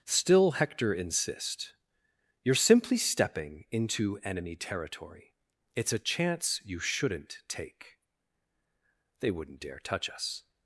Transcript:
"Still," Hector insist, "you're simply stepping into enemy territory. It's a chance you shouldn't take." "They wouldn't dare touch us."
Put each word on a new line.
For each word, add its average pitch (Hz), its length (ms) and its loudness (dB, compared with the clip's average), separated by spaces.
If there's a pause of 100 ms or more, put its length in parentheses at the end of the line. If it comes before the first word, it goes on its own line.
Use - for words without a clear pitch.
"Still," 185 460 6
Hector 127 420 0
insist, - 800 -4 (680)
"you're 131 120 4
simply 240 420 6
stepping 78 720 -2
into 107 520 -2
enemy 87 320 -6
territory. - 800 -10 (400)
It's - 180 0
a 110 60 -2
chance - 640 -2
you 87 160 -6
shouldn't - 680 -4
take." - 500 -12 (1200)
"They 123 120 0
wouldn't 73 280 -8
dare 69 200 -12
touch - 300 -6
us." - 340 -10 (220)